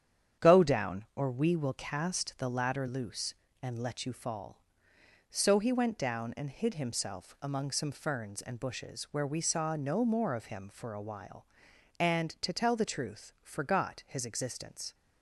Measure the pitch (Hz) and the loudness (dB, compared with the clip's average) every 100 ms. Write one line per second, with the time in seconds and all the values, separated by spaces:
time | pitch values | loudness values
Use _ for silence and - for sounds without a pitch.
0 | _ _ _ _ 165 185 151 117 98 92 | _ _ _ _ 10 10 10 4 0 -6
1 | 110 - 135 120 160 170 143 - - 147 | -8 -4 -2 2 2 2 0 -4 -6 -2
2 | 175 180 - - 127 123 123 135 131 131 | -2 -2 -6 -4 -2 0 0 -2 -2 -4
3 | 113 - - - _ _ 127 117 120 - | -6 -6 -8 -10 _ _ -8 -4 -4 -4
4 | 131 120 127 107 69 - _ _ _ _ | -8 -6 -6 -6 -10 -16 _ _ _ _
5 | - _ _ - - 202 226 247 240 214 | -20 _ _ 0 4 4 4 2 0 0
6 | 131 117 117 - 147 - 226 175 123 - | -2 -2 -4 -6 -8 -2 -4 -2 -4 -4
7 | 101 95 - - 139 139 143 - 151 - | -6 -8 -14 -10 -6 -4 -2 -2 -4 -4
8 | 160 131 104 101 - 120 131 - - 95 | -4 -4 -6 -10 -10 -6 -6 -6 -10 -12
9 | - 147 143 160 156 170 156 156 139 180 | -6 -4 -2 0 2 2 2 0 2 2
10 | 247 220 214 120 - 101 98 - 123 104 | 4 4 2 0 -4 -10 -10 -10 -8 -6
11 | 104 104 95 98 _ _ - - _ _ | -6 -8 -10 -16 _ _ -20 -20 _ _
12 | 170 170 160 - - 175 233 233 208 - | 2 2 0 -4 -6 0 0 2 0 0
13 | 113 104 - _ - - 139 190 113 - | -6 -8 -18 _ -10 -8 0 0 0 -8
14 | - 139 120 - 127 - - - - _ | -12 -8 -6 -6 -6 -8 -14 -12 -14 _
15 | _ _ | _ _